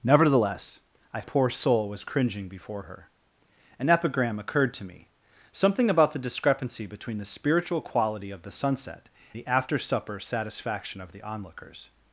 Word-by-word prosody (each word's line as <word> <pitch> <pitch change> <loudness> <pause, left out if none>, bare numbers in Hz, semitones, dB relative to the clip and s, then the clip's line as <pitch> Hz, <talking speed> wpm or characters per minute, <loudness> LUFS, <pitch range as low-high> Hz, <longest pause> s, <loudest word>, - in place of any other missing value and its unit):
Nevertheless, 130 - +5 0.3
I - - -5
poor 130 -3 +2
soul 120 -5 +2
was 100 0 -9
cringing 115 -8 -1
before 100 +2 -10
her - - -17 0.7
An 135 - -2
epigram 135 -10 +3
occurred 135 +4 +1
to 105 - -6
me, 90 -2 -16 0.4
something 200 +5 +3
about 160 -6 +6
the 150 - -5
discrepancy 125 -2 -1
between 105 +2 -8
the 105 - -7
spiritual 165 - 0
quality 105 -6 -1
of 95 -4 -12
the - - -13
sunset 135 -1 -3 0.3
the - - -11
after - - +2
supper - - -3
satisfaction 95 - -5
of 90 -2 -14
the 100 - -17
onlookers. 105 -5 -11
120 Hz, 155 wpm, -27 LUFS, 100-145 Hz, 0.7 s, about